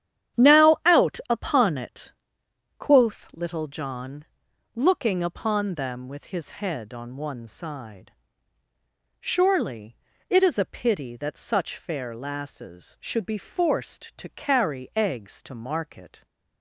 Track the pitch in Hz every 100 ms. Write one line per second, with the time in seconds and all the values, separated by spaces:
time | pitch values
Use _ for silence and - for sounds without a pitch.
0 | _ _ _ - 262 302 311 311 339 330
1 | 170 - - 240 - 269 208 143 120 -
2 | - _ _ _ _ _ _ _ - 285
3 | 233 - - 160 170 170 151 147 139 123
4 | 131 143 - _ _ _ _ - 294 359
5 | 220 180 175 - 220 208 202 160 131 123
6 | 127 143 - 180 156 - 202 139 110 120
7 | 117 131 151 127 113 - 165 143 113 101
8 | - _ _ _ _ _ _ _ _ _
9 | _ _ - - 370 370 175 117 107 _
10 | _ _ _ 359 370 233 185 - 240 202
11 | 127 120 147 - - 208 - - - 151
12 | 123 113 139 147 143 - 107 87 - -
13 | - 233 190 214 - - 349 160 - -
14 | - - - - - 269 190 131 127 220
15 | 208 127 101 - - 123 120 156 156 -
16 | 90 - _ _ _ _